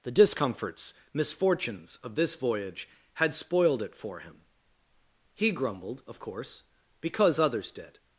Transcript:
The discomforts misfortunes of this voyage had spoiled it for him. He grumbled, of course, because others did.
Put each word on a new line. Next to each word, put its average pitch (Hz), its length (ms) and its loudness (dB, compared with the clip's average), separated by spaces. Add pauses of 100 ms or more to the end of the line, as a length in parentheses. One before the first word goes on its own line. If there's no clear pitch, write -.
The 123 80 -6
discomforts 127 800 4 (200)
misfortunes 143 880 -2
of 113 120 -10
this 156 200 0
voyage 104 540 -4 (260)
had 160 180 0
spoiled 170 480 2
it 101 140 -8
for 92 260 -12
him. - 220 -20 (920)
He 214 180 2
grumbled, 113 540 -6
of - 140 -14
course, 110 440 -10 (360)
because 165 400 2
others 120 320 0
did. - 280 -16 (180)